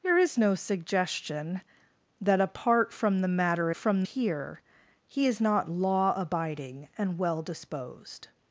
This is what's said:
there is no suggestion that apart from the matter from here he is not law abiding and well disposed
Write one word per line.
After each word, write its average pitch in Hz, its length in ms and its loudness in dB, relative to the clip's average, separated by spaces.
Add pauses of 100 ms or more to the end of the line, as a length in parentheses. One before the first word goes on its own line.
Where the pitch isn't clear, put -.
there 359 140 4
is 359 200 4
no 208 180 4
suggestion 175 1040 -2 (600)
that 190 200 2
apart 226 520 2
from 196 280 0
the 185 80 2
matter 175 460 2
from 196 280 0
here 165 580 -4 (460)
he 277 180 -2
is 247 140 2
not 214 300 2
law 190 460 2
abiding 147 840 -4
and 185 200 -2
well 170 240 0
disposed - 880 -10 (220)